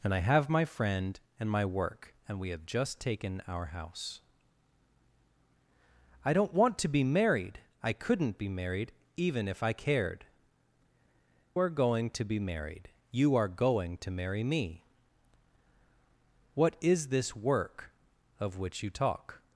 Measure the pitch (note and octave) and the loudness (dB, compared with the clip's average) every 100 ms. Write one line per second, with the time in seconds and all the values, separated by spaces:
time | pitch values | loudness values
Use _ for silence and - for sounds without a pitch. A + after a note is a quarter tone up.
0 | G2+ F#2+ F#2 D3+ C#3 D#3+ E3 - G#2+ F#2+ | 2 2 4 4 4 0 0 -2 -2 0
1 | F#2+ G2 _ _ G#2+ G#2 G2+ F#2 F2 - | -2 -6 _ _ -2 0 0 0 -4 -6
2 | - _ - G2+ F#2 E2 E2 A#2 C3+ - | -20 _ -10 -8 -6 -8 -6 -4 -4 -6
3 | B2+ G#2+ G2 F#2 - F2 E2 F2 D#2+ - | -6 -4 -6 -8 -8 -8 -6 -10 -12 -12
4 | - - _ _ _ _ _ _ _ _ | -12 -14 _ _ _ _ _ _ _ _
5 | _ _ _ _ _ _ _ _ _ _ | _ _ _ _ _ _ _ _ _ _
6 | _ - C3+ E3 G#3 E3+ A#3+ G3+ E3+ C#3+ | _ -4 2 2 4 4 4 4 0 4
7 | C3 D#3+ A3 C3 F#2 - _ _ A#2 A2 | 4 4 4 2 -2 -12 _ _ -6 -4
8 | - A3+ C3+ G2 G2+ F#2 F2+ F#2 A#2 _ | 0 2 0 -2 -6 -4 -4 -4 -6 _
9 | _ - F3 B2+ G2 F#2 A2+ A2 - C#3 | _ -2 -2 0 -2 -2 -2 -2 0 0
10 | F#2 F2 - _ _ _ _ _ _ _ | 0 -6 -18 _ _ _ _ _ _ _
11 | _ _ _ _ _ F3+ F3+ D3 B2 A#2 | _ _ _ _ _ 0 0 2 2 4
12 | A#2 - G#2+ G#2+ G2 D#2+ D2+ E2+ - _ | 0 -2 -2 0 0 -4 -6 -10 -18 _
13 | _ A#2+ C#3+ C3 G2+ F2 B2+ A2+ F2 F2+ | _ 2 4 4 2 2 2 2 0 -6
14 | - F#2 F2+ G2+ A#2+ D#3+ F#2 E2 _ _ | -6 -4 -2 -2 0 -2 -4 -8 _ _
15 | _ _ _ _ _ _ _ _ _ _ | _ _ _ _ _ _ _ _ _ _
16 | _ _ _ _ _ - D#3+ - E3 F3+ | _ _ _ _ _ 2 2 4 2 2
17 | C#3+ C3 A#2+ G#2+ A2+ B2+ F2+ - - _ | 2 0 -2 -2 2 2 0 -8 -18 _
18 | _ _ _ _ G#2 F#2+ F#2 - G#2 - | _ _ _ _ -6 -4 -6 -6 -8 -2
19 | C3+ - - - _ | -2 -2 -10 -20 _